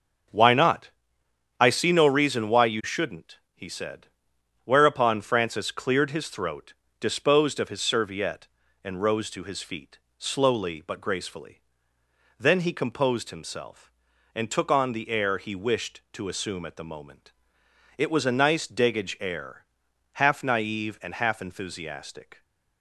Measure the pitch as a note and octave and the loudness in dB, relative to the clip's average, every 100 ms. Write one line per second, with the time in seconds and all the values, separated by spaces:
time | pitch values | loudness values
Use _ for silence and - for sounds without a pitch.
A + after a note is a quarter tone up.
0 | _ _ _ G2+ A#2 B2 E3 - - _ | _ _ _ 6 8 8 4 2 -8 _
1 | _ _ _ _ _ _ B2 - E3+ F3 | _ _ _ _ _ _ 4 4 2 6
2 | D3 C#3 D3 A#2+ G#2+ A#2 A#2 A2 - - | 6 4 0 0 2 4 4 0 -6 -6
3 | D#3 E2+ - - _ _ F2+ - E2 C#2 | -6 -8 -18 -20 _ _ -14 -10 -10 -12
4 | _ _ _ _ _ _ - C3+ D3 - | _ _ _ _ _ _ 2 6 6 4
5 | A#2 G#2+ - A#2+ A#2 G#2+ F#2+ - - C3 | 2 0 0 0 0 -4 -6 -6 0 0
6 | D3 D#3 - - F2 D2 - _ _ _ | 0 -4 -8 -6 -6 -8 -16 _ _ _
7 | A2+ - C#3+ D3 D3+ - G#2 G2+ - A#2+ | -6 -2 2 4 2 -2 -6 -4 -2 -2
8 | G2+ G2 F#2+ D#2+ - _ _ _ G2 F#2 | -2 -4 -4 -6 -18 _ _ _ -10 -2
9 | G#2+ A2 G#2+ F#2+ G2 F2+ - E2 C#2 _ | 0 0 -4 -10 -10 -12 -10 -12 -14 _
10 | _ _ - - C3+ A#2+ F#2 D#2+ - F#2 | _ _ -8 2 2 2 -4 -8 -10 -8
11 | G#2+ F#2 - D#2+ B1 _ _ _ _ _ | -4 -4 -6 -14 -18 _ _ _ _ _
12 | _ _ _ _ B2 F#3 E3+ - B2+ - | _ _ _ _ 2 2 0 -4 -6 0
13 | C3 A#2+ - E2+ D2+ - B1 - _ _ | 0 0 -6 -14 -12 -12 -14 -20 _ _
14 | _ _ _ A2 A2+ - D#3+ C#3+ C3 A2+ | _ _ _ -8 -4 -4 2 2 2 -4
15 | A2+ A2+ G2+ G2 - F#2 A2 G#2+ - - | -4 -2 0 -2 -6 -6 -2 -2 -2 -14
16 | _ - G2 - A2+ F#2 D#2+ - E2 D#2 | _ -10 -8 -6 -6 -6 -8 -12 -12 -12
17 | C#2+ C#2 _ _ _ _ _ _ _ - | -16 -20 _ _ _ _ _ _ _ -6
18 | C#3+ D#3 B2+ B2 C#3+ E3 - G#2 A#2+ A2 | -2 0 0 2 4 2 -2 2 2 2
19 | F#2 - G2 E2+ C2+ - _ _ _ _ | -6 -8 -6 -6 -10 -18 _ _ _ _
20 | _ - C#3+ D3 C3+ A#2 G#2+ A2 G#2+ G2+ | _ 0 0 2 -2 -2 -2 -4 -6 -10
21 | F2+ F2 A#2 A2 F#2 - F#2 E2+ D#2 C#2+ | -12 -4 -2 -2 -8 -10 -10 -10 -10 -12
22 | - - - - _ _ _ _ | -14 -18 -20 -20 _ _ _ _